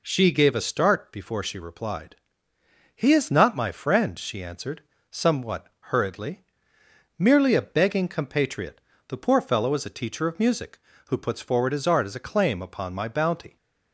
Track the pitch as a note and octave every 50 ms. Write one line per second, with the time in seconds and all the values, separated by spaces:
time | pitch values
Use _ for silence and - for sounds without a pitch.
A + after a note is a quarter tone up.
0 | _ - - - F#3+ F3+ C#3+ D3 D3 C#3+ A#2 A2 - - - - D#3 G3 G3 -
1 | - _ - G#2 F#2 - A2+ G#2 F#2+ - - G2 E2 E2+ E2 - A2+ A2 G2 D#2+
2 | D#2 - - _ _ _ _ _ _ _ _ _ _ _ _ _ _ _ _ _
3 | - C4 D#4 D4+ B3+ - C#3 D3 F#3+ B3 - C3 A#2 G2 - - - C#3+ F3 A3+
4 | A3 A#2+ E2 - - - - G2 F2+ F2 F2 - - C3 D#3 - _ _ _ _
5 | _ _ - - - E3 D#3 C3+ B2 A#2 G2+ E2 _ _ _ _ _ - - B2
6 | G#2 F#2+ F#2 - G2+ C3 F#3 _ _ _ _ _ _ _ _ _ _ _ _ _
7 | _ _ _ - E3+ A#3 C#4+ D4 C#4 C4+ A3 C#3 G#2 - _ D3+ F3+ G3+ - G3
8 | F#3 E3+ - - C#3+ - - D3 C#3 - - - F#2 D2 - _ _ _ _ _
9 | _ - C#3 - - - C4 C4 - - B2 A2 A2 B2+ D3 C#3+ - G#2 - -
10 | A#2+ A2 - - D#3 E3 E3 - G#3+ B3 A#3+ - - - - _ _ _ _ _
11 | _ _ C3+ A#2+ - A#2+ A2 - - - B2+ A#2+ B2 C3 C#3+ D3 C3+ E3+ E3+ D3
12 | G#2+ G2 G2 A#2+ - - - G#3+ G3 D3+ G#2+ F2 F#2 F#2+ - - F#2+ F2+ F2+ F#2+
13 | G#2+ A#2 A#2 D3 D#3 E3 E3+ E3+ - - _ _ _ _ _ _ _ _